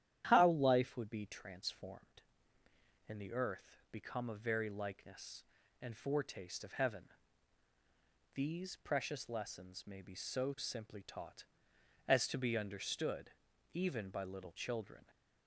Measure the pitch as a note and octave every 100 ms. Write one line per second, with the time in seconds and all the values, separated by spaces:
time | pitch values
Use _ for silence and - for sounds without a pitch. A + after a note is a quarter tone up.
0 | _ _ - A#3 F3 D#3+ C3+ B2+ B2+ -
1 | G#2+ A2 G#2 - G2+ F#2 - - F#2+ F#2+
2 | - - _ _ _ _ - - - _
3 | - G#2+ G2+ A#2+ A#2+ F#2+ - - _ A2
4 | - B2 A#2+ G#2+ A2+ A2+ A2 G2+ G2+ F#2+
5 | - F#2+ - - - _ _ _ B2 A2
6 | C#3+ D3 C3+ A2 F2+ - G2+ - C3 G2+
7 | F2 - _ _ _ _ _ _ _ _
8 | _ _ _ - C#3+ E3+ F#3 - - C#3+
9 | - C#3+ - A#2 G#2 - F#2 F2+ - G2
10 | F#2 F#2 - C3 C3+ C#3 - A#2+ A2+ G#2+
11 | - G2 E2+ - - _ _ _ - _
12 | - C3 - C3+ B2 A2+ G#2 G2 - -
13 | D#3 E2 - - _ _ _ E3+ F#3 B2+
14 | F#2+ G2 F#2+ F#2+ F2+ - - A#2 G#2 -
15 | - _ _ _